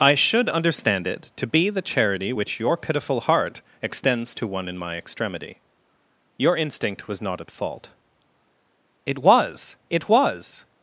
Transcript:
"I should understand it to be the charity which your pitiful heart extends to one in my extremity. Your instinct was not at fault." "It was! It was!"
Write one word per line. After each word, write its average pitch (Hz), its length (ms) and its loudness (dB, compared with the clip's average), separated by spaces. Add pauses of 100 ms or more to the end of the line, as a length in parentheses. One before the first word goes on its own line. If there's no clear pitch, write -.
"I 143 140 6
should 226 340 2
understand 151 560 0
it - 300 -6
to - 100 -4
be 165 240 2
the 202 140 -4
charity 101 500 0
which 107 260 -4
your 113 200 0
pitiful 139 420 -2
heart 113 420 0 (200)
extends 120 540 -2
to 117 120 -4
one 95 220 -4
in 90 80 -8
my 87 200 -6
extremity. 87 640 -8 (760)
Your 156 180 4
instinct 135 540 -4
was 101 120 -4
not 92 200 -4
at 85 100 -12
fault." - 380 -6 (1160)
"It 135 140 -2
was! 147 560 4 (140)
It 170 180 -2
was!" 170 580 2 (180)